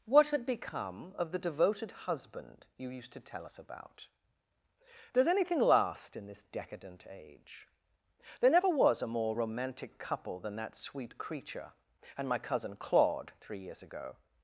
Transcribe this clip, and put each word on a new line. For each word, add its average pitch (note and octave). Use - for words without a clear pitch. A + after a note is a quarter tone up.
"What D4
had B3
become C3+
of E3
the F3
devoted F3
husband -
you B2+
used B2+
to C3
tell F2+
us D#2+
about?" -
"Does B3+
anything F4
last A#2+
in G2+
this G2+
decadent G2
age? D#2
There B3
never F4+
was A3
a B2
more A2+
romantic A#2
couple G2
than G#2
that A2
sweet -
creature -
and C#3
my B2
cousin A2
Claude F#2
three G#2
years F#2
ago. C#2+